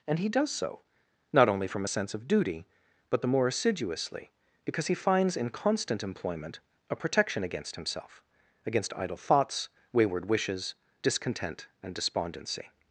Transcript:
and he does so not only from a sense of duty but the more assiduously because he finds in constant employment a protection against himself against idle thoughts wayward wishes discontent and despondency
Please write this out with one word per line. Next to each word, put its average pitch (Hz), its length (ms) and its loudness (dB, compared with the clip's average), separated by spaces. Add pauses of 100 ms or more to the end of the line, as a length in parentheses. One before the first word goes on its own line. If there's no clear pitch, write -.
and 156 120 2
he 202 100 0
does 269 220 2
so - 300 -6 (500)
not 127 180 8
only 95 180 0
from 98 180 -2
a 98 40 -2
sense 101 280 -2
of 113 120 -8
duty 123 400 2 (420)
but 123 140 0
the - 60 0
more 127 200 4
assiduously 127 840 -2 (340)
because - 220 -2
he - 80 2
finds 190 420 2
in 120 120 -2
constant 208 540 0
employment 85 560 -6 (320)
a - 40 -2
protection 165 480 0
against 85 320 -6
himself - 480 -10 (420)
against 110 320 -2
idle 90 200 -4
thoughts - 520 2 (240)
wayward 95 360 4
wishes 98 460 -2 (260)
discontent - 680 -2 (140)
and 95 120 -10
despondency - 720 -6 (240)